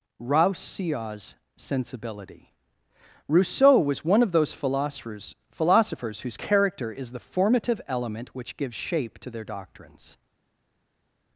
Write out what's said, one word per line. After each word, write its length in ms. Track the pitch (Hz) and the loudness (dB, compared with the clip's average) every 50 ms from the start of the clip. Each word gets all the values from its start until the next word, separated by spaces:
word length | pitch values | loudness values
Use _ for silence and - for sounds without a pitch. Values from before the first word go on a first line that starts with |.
| _ _ _ _ | _ _ _ _
ROUSSEAU'S 1160 | 123 120 143 156 165 196 196 - - - - - 185 170 147 120 113 110 107 104 - - - _ _ _ _ | -2 2 4 4 4 4 2 -4 -8 -8 -6 -4 -4 -2 -2 -4 -4 -6 -8 -8 -10 -14 -14 _ _ _ _
"SENSIBILITY." 920 | - - - 139 131 123 - - 110 123 117 107 104 98 90 87 82 _ _ _ _ _ _ _ _ _ _ _ _ _ _ _ _ _ | -14 -6 -2 -2 -2 -2 -4 -8 -8 -8 -10 -10 -10 -12 -14 -16 -20 _ _ _ _ _ _ _ _ _ _ _ _ _ _ _ _ _
Rousseau 520 | - 147 175 190 - - - 269 277 277 220 | 4 4 4 6 4 4 6 8 8 8 8
was 260 | 151 143 143 - - | 4 2 -2 -2 0
one 180 | 160 190 233 247 | 2 4 4 4
of 80 | 196 | 4
those 220 | 160 165 156 - - | 4 2 2 2 -2
philosophers 800 | - - 131 135 135 143 147 - - - 120 107 104 - - - _ _ _ | -4 -2 -2 0 0 -2 -4 -6 -8 -10 -10 -10 -10 -12 -14 -16 _ _ _
philosophers 720 | _ - 160 165 185 220 214 - 160 - - 110 107 - | _ -2 2 4 4 4 4 2 -4 -6 -6 -8 -8 -6
whose 160 | - 127 - | -6 -8 -8
character 580 | - - - 208 202 202 196 - - 123 113 | -6 -2 2 2 2 2 2 -2 -4 -8 -6
is 180 | 107 135 131 117 | -6 -8 -10 -8
the 80 | 123 123 | -10 -12
formative 600 | - _ - 180 185 214 247 233 - - 233 180 - - | -14 _ -2 0 2 4 2 2 2 0 -2 -2 -4 -4
element 460 | 113 123 123 113 107 110 123 - _ | -4 -2 -2 -4 -4 -6 -8 -8 _
which 220 | 131 120 - - | -10 -10 -10 -6
gives 200 | - 139 127 110 | -6 -6 -6 -6
shape 420 | - - - 180 156 127 110 _ - | -8 -6 -2 -2 -2 -2 -4 _ -12
to 120 | - 127 | -12 -10
their 140 | 113 113 107 | -10 -8 -8
doctrines. 760 | 98 107 101 92 _ _ - 80 76 73 - - - - _ _ _ _ _ _ _ _ _ _ _ _ _ _ _ _ _ _ _ _ _ _ _ _ | -8 -8 -10 -10 _ _ -20 -20 -20 -20 -18 -18 -18 -20 _ _ _ _ _ _ _ _ _ _ _ _ _ _ _ _ _ _ _ _ _ _ _ _